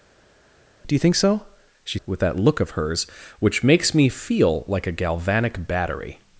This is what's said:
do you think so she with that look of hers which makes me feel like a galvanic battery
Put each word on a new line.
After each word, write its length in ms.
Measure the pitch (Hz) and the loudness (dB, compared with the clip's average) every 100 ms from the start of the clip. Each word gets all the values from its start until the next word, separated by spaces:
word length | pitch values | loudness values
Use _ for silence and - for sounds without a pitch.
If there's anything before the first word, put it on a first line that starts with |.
| _ _ _ _ _ _ _ _ - | _ _ _ _ _ _ _ _ -2
do 100 | 147 | 2
you 40 | |
think 160 | 170 175 | 2 4
so 300 | 196 208 - _ _ _ | 2 0 -6 _ _ _
she 140 | - - - | -10 -8 -6
with 140 | 95 | -2
that 160 | 92 87 | 0 2
look 240 | 113 - | 2 2
of 120 | 87 | -4
hers 360 | - 78 82 - - - - | -2 -4 -4 -6 -12 -20 -2
which 240 | 104 - | -2 2
makes 320 | 123 175 - 160 | 4 4 4 2
me 140 | 135 | 2
feel 540 | - - 233 98 78 - | 0 -4 2 2 2 -2
like 180 | 92 92 | -4 -4
a 60 | |
galvanic 760 | 85 87 85 90 107 117 98 82 | -4 -4 -2 0 0 -2 -4 -4
battery 540 | 90 87 69 - - _ | -4 -2 -6 -10 -16 _